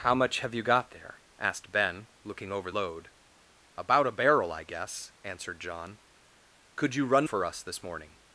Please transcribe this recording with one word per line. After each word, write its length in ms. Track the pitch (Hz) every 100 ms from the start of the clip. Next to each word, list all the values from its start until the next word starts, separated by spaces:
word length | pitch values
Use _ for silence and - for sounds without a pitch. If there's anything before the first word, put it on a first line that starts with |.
"How 140 | 123
much 240 | 127 123 -
have 160 | 127
you 80 | 117
got 260 | 113 123 -
there?" 320 | - - - _ -
asked 340 | 101 - -
Ben, 360 | 104 98 90 113 _
looking 280 | 107 98 98
over 200 | 98 92
load. 400 | 101 92 82 80 _ _ _ _ _ _
"About 300 | - 90 135
a 60 | 135
barrel, 400 | 110 127 147 87
I 120 | 80
guess," 500 | 80 85 90 - - _
answered 360 | 101 90 - 82
John 380 | 85 85 87 107 _ _ _ _ _ _ _
"Could 180 | - 143
you 140 | 127 131
run 200 | 131
for 200 | 151 104
us 200 | 87 -
this 200 | - -
morning?" 340 | 92 82 78 - _